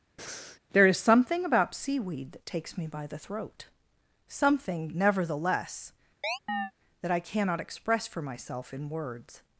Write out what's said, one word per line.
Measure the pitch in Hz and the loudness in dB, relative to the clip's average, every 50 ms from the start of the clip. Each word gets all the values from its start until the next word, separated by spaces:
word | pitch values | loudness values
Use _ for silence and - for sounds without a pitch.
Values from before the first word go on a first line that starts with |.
| _ _ _ - - - - - - - - _ _ _ - | _ _ _ -16 -14 -14 -14 -14 -14 -18 -20 _ _ _ 6
There | 202 196 | 8 8
is | 190 180 | 8 6
something | - - 233 226 247 247 - 339 349 359 | 4 6 8 8 8 6 4 0 -2 0
about | 330 262 208 175 - - | 2 4 2 2 2 -4
seaweed | - - 277 277 277 202 185 165 135 135 - - | -8 -4 -2 -2 -2 -2 -4 -6 -6 -8 -10 -14
that | - _ | -16 _
takes | - - 170 160 - - | -6 -6 -6 -6 -6 -8
me | - 160 | -8 -8
by | 156 160 151 147 | -6 -8 -8 -8
the | 147 - | -8 -10
throat | 151 - - 202 220 190 - _ - - - _ _ _ _ _ _ _ _ _ _ _ _ | -12 -10 -8 -8 -8 -8 -10 _ -18 -20 -20 _ _ _ _ _ _ _ _ _ _ _ _
something, | - - 294 285 285 269 - - 180 160 160 156 - | -4 2 4 4 4 4 0 -4 -4 -4 -4 -4 0
nevertheless, | 165 196 202 196 190 175 156 151 147 160 180 175 120 104 - - - - - _ _ _ _ _ _ - 320 349 381 _ - 415 403 - 190 _ _ _ _ _ _ | 4 4 4 4 4 0 0 -2 -2 0 0 0 0 -2 -6 -12 -14 -16 -18 _ _ _ _ _ _ -8 -8 -8 -8 _ -6 -4 -4 -4 -6 _ _ _ _ _ _
that | - 175 | -2 -2
I | 175 175 | -2 -2
cannot | 170 - - 214 202 190 170 170 | -2 -2 -2 0 0 0 -2 -4
express | 156 - - - _ - 226 220 - | -6 -10 -14 -10 _ 0 0 0 -2
for | - - 170 | -8 -8 -8
myself | 147 139 123 120 - - 139 123 131 - | -8 -8 -8 -10 -10 -8 -8 -8 -8 -10
in | - 135 151 | -10 -10 -8
words. | 143 156 160 156 131 117 120 - - - - _ _ _ | -6 -6 -6 -6 -6 -8 -10 -14 -18 -20 -20 _ _ _